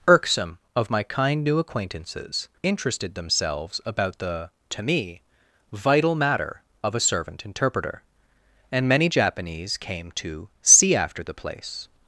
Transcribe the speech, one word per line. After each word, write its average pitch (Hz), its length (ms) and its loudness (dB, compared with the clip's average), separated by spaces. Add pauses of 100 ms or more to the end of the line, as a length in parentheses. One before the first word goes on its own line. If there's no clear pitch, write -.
Irksome 98 500 4 (200)
of 113 120 0
my 107 140 0
kind 143 400 -2
new 147 160 2
acquaintances - 880 -6 (140)
interested 151 540 -2
themselves 85 680 -2
about 104 360 -2
the 85 320 -4 (200)
(to - 120 -8
me) 107 400 -2 (500)
vital 147 440 4
matter 139 480 -2 (180)
of 107 140 -2
a 117 100 0
servant 87 400 -2
interpreter, 101 560 -2 (720)
and 131 160 2
many 147 200 6
Japanese 92 680 0
came 85 320 -10
to 80 380 -8 (160)
"see 190 320 6
after 85 260 -2
the - 120 -8
place." - 560 -12 (180)